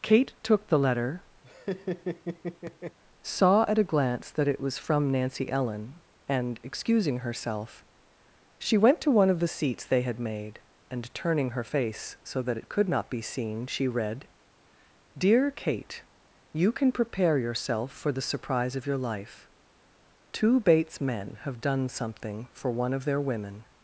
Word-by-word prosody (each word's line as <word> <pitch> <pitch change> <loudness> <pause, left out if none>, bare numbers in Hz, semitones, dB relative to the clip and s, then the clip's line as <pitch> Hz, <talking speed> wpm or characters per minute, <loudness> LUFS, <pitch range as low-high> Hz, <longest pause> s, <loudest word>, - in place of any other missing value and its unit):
Kate 225 +4 +5
took 215 -1 +3
the 155 -6 +5
letter, 130 +4 +1 2.0
saw 200 +4 +5
at 215 +1 +2
a - - +8
glance 140 -9 0
that 150 -2 0
it 140 -1 +1
was 135 -1 -2
from 145 -3 +1
Nancy 130 0 -1
Ellen, 125 0 -3 0.3
and 125 -4 -1
excusing 145 - +1
herself, 115 -3 -6 0.7
she 220 - +2
went 235 +9 +7
to 295 - +3
one 200 -6 +7
of 180 -3 +2
the 170 - +2
seats 140 -6 -2
they 125 -1 +3
had 120 -2 -4
made, 105 -2 -6 0.3
and 125 -1 -7
turning 150 -7 0
her 120 -1 -4
face 115 -4 -3
so 130 - -4
that 120 -2 -2
it - - -16
could 205 0 +2
not 180 - 0
be 120 -3 -5
seen, 110 0 -4
she 135 +1 -1
read: 120 +1 -3 0.9
DEAR 240 +9 +5
KATE: 280 - -5 0.5
You 175 +7 +3
can 260 +1 +2
prepare 190 - +2
yourself 120 0 -2
for 140 +1 -2
the 135 - -4
surprise 125 -1 -2
of 130 - -5
your 140 -1 -1
life. 110 -5 -7 0.8
Two 240 +4 +4
Bates 160 -6 +4
men 105 -6 -4
have 125 -4 -7
done 135 -2 0
something 110 -1 -7
for 130 - -3
one 125 +2 -1
of 135 0 -3
their 145 -1 +1
women. 110 -6 -5
135 Hz, 160 wpm, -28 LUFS, 120-165 Hz, 2.0 s, a